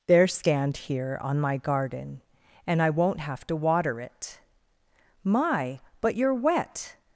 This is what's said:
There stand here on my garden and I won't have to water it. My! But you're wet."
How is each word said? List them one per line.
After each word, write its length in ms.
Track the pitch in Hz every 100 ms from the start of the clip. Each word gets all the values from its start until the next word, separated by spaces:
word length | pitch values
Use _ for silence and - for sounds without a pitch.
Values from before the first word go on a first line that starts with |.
| -
There 200 | 175 185
stand 500 | - - 143 139 139
here 420 | - 135 131 135
on 180 | 135 143
my 180 | 147 139
garden 640 | 147 139 135 127 139 139 _ _ _ -
and 160 | - 165
I 80 | 160
won't 300 | 151 180 170
have 260 | 147 131 -
to 80 |
water 460 | 165 156 165 156 117
it. 380 | 123 _ - - _ _ _ _ _ _ _ _
My! 560 | 190 226 330 208 127 135 - -
But 140 | 226
you're 180 | 208 262
wet." 640 | 254 277 339 - - - - _